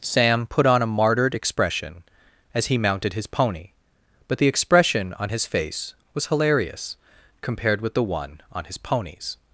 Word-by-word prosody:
Sam 115 -2 +3
put 150 +4 +2
on 125 -2 +6
a 115 - +1
martyred 110 +4 +2
expression 85 +4 -2 0.5
as 115 -2 +1
he 130 - +2
mounted 100 -2 0
his 105 0 -6
pony. 100 - -2 0.6
But - - -3
the 145 - +5
expression 135 - +4
on 105 0 -4
his 115 +2 -2
face - - -4 0.2
was 145 - -3
hilarious 150 -1 0 0.5
compared 110 -3 -1
with 115 0 -4
the 125 - +3
one 80 -6 -6
on - - -6
his - - -10
pony's. - - -5
115 Hz, 165 wpm, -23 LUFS, 100-130 Hz, 0.6 s, on